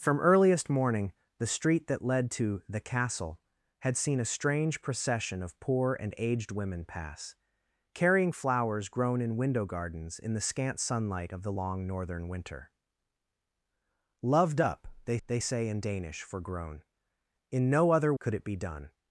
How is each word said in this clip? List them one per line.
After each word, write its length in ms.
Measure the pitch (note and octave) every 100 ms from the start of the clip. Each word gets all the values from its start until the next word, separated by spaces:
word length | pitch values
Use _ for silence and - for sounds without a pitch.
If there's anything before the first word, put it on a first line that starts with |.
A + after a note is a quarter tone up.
From 180 | - C#3+
earliest 480 | E3+ F#3+ F#3+ F3 -
morning 460 | C3+ C3 A2 G2 _ _ _
the 80 |
street 400 | A2+ - D#3+ E3
that 160 | - C#3
led 300 | A#2+ C3 B2
to 320 | - A2 G2 -
"the 120 | G#2+
Castle" 600 | - B2+ B2 - E2+ D#2+ _ _ _ _
had 140 | C3
seen 240 | B2 D3+ C3+
a 160 | A2+
strange 460 | - D3 D3 D#3 D3
procession 640 | - B2+ - A2+ - F#2
of 160 | F2+ -
poor 340 | - B2+ B2+
and 220 | C3 G#2 -
aged 340 | A#2 A#2+ G#2
women 340 | G2+ G2 F2
pass, 500 | E2 F2 D#2 D2 - - _ _ _ _ _
carrying 380 | - F3 F#3+ F3+
flowers 580 | - C3+ B2 A#2 G#2+ G2
grown 320 | A#2+ B2 B2
in 160 | A#2 A2+
window 300 | C3+ B2 G2
gardens 500 | F2 F2 D#2+ E2 -
in 160 | A2+
the 140 | A2 -
scant 320 | - C3 -
sunlight 520 | - A#2 G#2+ F#2 F2
of 120 | F#2
the 100 | G2+
long 340 | G2 F#2 F#2+
Northern 440 | F#2 F#2 F2 E2+ E2+
winter 420 | F2+ - C2+ - _ _ _ _ _ _ _ _ _ _ _ _ _ _ _
"loved 400 | B2 D3+ F3+ D3
up," 260 | C3 D2 - -
they 160 | - A#2
they 160 | - A#2+
say 300 | - A#2+ A2+
in 100 | G#2+
Danish 420 | G#2 G2 E2+ D2
for 200 | - F#2+
"grown"; 400 | F2 F2+ D#2+ D2+ _ _ _ _ _ _ _
in 200 | C3 B2+
no 220 | C#3+ E3+
other 220 | D#3+ D3+ C#3
could 140 | -
it 100 | G#2+
be 140 | - G2
done. 340 | F#2 D2+ C#2+ _ _